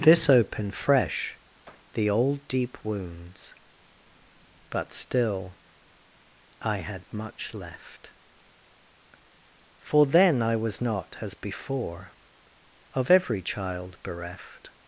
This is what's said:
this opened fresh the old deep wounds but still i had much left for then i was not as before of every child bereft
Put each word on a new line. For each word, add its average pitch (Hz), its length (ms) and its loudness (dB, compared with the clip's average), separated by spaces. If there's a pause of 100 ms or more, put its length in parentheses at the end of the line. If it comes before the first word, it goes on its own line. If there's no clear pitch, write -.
this 165 280 8
opened 107 420 4
fresh - 640 0 (560)
the 107 160 0
old 135 380 0
deep 127 360 -4
wounds 90 680 -8 (1160)
but 90 200 -4
still 98 640 -2 (1080)
i 107 160 -2
had 92 340 -8
much - 420 -8
left - 580 -14 (1700)
for 151 280 4
then 151 360 4
i 113 140 2
was 110 240 -2
not 110 400 -2
as 104 140 -6
before 95 800 -6 (800)
of 131 180 2
every 127 300 4
child 92 640 -6
bereft 87 680 -10 (160)